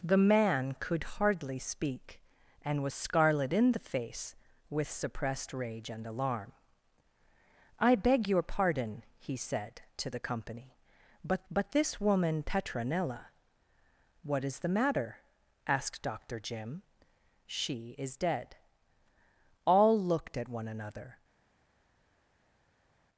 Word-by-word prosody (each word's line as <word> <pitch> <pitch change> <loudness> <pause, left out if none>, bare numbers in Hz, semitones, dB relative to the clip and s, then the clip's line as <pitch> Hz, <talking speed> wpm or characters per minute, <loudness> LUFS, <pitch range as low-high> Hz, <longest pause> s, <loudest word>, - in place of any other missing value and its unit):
The 190 +3 +5
man 195 -10 +5
could 170 +4 -4
hardly 165 -11 +2
speak, 130 -1 -5 0.5
and 145 -1 0
was 140 -1 -2
scarlet 155 -3 +3
in 235 +6 +6
the 230 - -1
face 120 - -6 0.3
with 150 0 -2
suppressed 135 0 -4
rage 115 -3 -6
and 110 0 -9
alarm. 120 -2 -3 1.3
"I 240 +3 +7
beg 245 0 +4
your 190 -3 +4
pardon," 130 - -1 0.2
he 135 - -6
said 115 0 -5
to 135 - -3
the 125 -1 -6
company; 120 +1 -7 0.5
"but 190 0 -1
but 200 +3 -1
this 300 -4 +2
woman 180 -7 +3
Petronella" 145 - -2 1.0
"What 140 -2 -1
is 135 -1 -4
the 175 +2 0
matter?" 215 - +1 0.5
asked - - 0
Doctor 115 - -6
Jim. 115 - -8 0.6
"She 120 -5 -4
is 135 0 -6
dead." 170 -4 -2 1.1
All 210 +4 +8
looked 170 -7 -1
at 120 +1 -5
one 115 -2 -6
another. 110 -1 -10
140 Hz, 115 wpm, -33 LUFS, 120-190 Hz, 1.3 s, All